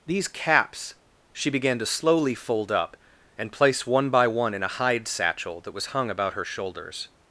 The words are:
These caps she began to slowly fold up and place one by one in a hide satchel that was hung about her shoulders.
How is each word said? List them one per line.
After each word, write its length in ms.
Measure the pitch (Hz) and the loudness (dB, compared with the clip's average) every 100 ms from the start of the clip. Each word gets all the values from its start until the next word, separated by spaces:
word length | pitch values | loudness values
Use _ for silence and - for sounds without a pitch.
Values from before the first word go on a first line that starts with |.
These 220 | - 196 - | -2 -2 -2
caps 680 | - - 151 - - - - _ _ _ | -4 6 6 6 -8 -14 -16 _ _ _
she 180 | - 147 | -6 -2
began 300 | 135 131 120 | 0 0 0
to 60 | |
slowly 500 | 110 - 160 165 143 | -2 0 4 4 2
fold 360 | 113 - 110 104 | -2 -2 -2 0
up 260 | 101 82 - _ _ _ - | 0 0 -8 _ _ _ -10
and 140 | 110 | -10
place 360 | - 139 131 - | 4 4 4 2
one 220 | 131 139 | 2 4
by 180 | 127 123 | 4 4
one 260 | 113 117 | 2 0
in 100 | 101 | -2
a 40 | 95 | -4
hide 400 | - 127 120 110 | 0 0 0 -4
satchel 540 | - 87 - 92 85 | -2 -2 -2 -8 -10
that 100 | 101 | -10
was 160 | 95 - | -8 -6
hung 220 | 135 120 | -4 -4
about 240 | 95 98 | -2 -4
her 120 | 98 | -4
shoulders. 640 | 87 - 95 82 82 - - _ _ | -8 -6 -8 -8 -12 -12 -14 _ _